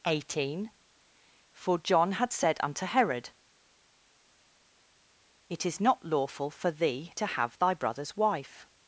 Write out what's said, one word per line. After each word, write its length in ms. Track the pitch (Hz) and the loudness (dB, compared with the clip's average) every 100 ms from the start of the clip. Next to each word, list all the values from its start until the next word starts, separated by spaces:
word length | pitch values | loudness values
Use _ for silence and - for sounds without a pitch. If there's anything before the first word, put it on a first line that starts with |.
| 175 | 0
Eighteen 640 | 156 143 156 139 160 220 _ _ _ _ _ _ _ _ | -2 -2 -4 -2 -4 -8 _ _ _ _ _ _ _ _
For 240 | - - 175 | -6 -2 0
John 360 | - 175 175 | 4 4 4
had 200 | 196 240 | 0 -2
said 260 | - 165 156 | 2 0 2
unto 220 | 143 143 | -2 -4
Herod, 460 | 185 226 202 123 - _ _ _ _ _ _ _ _ _ _ _ _ _ _ _ _ _ _ _ _ _ _ | 0 2 2 0 -8 _ _ _ _ _ _ _ _ _ _ _ _ _ _ _ _ _ _ _ _ _ _
It 160 | 170 180 | -4 -4
is 120 | - | 2
not 240 | 214 - | 2 2
lawful 460 | 170 151 135 - 143 | 0 0 0 -4 -8
for 220 | - 180 | -2 -2
thee 420 | 151 165 123 170 - | 2 0 0 -8 -6
to 100 | 208 | -4
have 320 | - 120 - | -2 -2 2
thy 160 | 185 | 0
brother's 400 | 185 120 117 147 | 2 -2 -4 -8
wife. 540 | - 214 165 135 - - _ | 0 0 0 -8 -20 -20 _